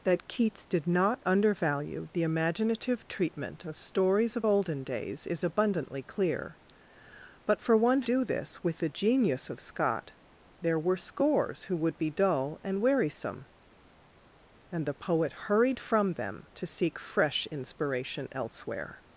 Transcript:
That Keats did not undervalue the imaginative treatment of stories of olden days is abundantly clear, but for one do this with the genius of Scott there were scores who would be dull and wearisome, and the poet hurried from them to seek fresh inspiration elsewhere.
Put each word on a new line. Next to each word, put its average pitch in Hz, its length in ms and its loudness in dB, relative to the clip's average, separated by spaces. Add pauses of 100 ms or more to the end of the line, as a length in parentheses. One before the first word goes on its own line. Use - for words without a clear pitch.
That 180 240 2
Keats - 380 0
did 170 220 0
not 180 400 2
undervalue 160 840 2
the 170 100 0
imaginative 170 840 0
treatment - 580 -4
of 156 120 -8
stories 196 580 2
of 220 120 0
olden 185 380 2
days 120 440 -6
is 165 160 -2
abundantly 175 580 0
clear, - 560 -2 (880)
but 214 140 2
for 226 160 4
one 247 280 4
do 247 200 2
this - 380 -4
with 170 160 0
the 160 120 0
genius 202 600 2
of 123 100 -8
Scott - 520 -2 (500)
there 165 160 2
were 180 180 2
scores 269 680 0
who 180 120 -2
would 156 220 0
be 156 120 0
dull 151 520 0
and 196 200 -2
wearisome, 165 680 0 (1300)
and 160 120 -2
the 143 80 -2
poet 165 380 0
hurried 240 480 2
from 202 360 0
them - 400 -6
to 185 120 -8
seek - 320 -2
fresh - 480 -2
inspiration 135 840 -4
elsewhere. 113 680 -8 (140)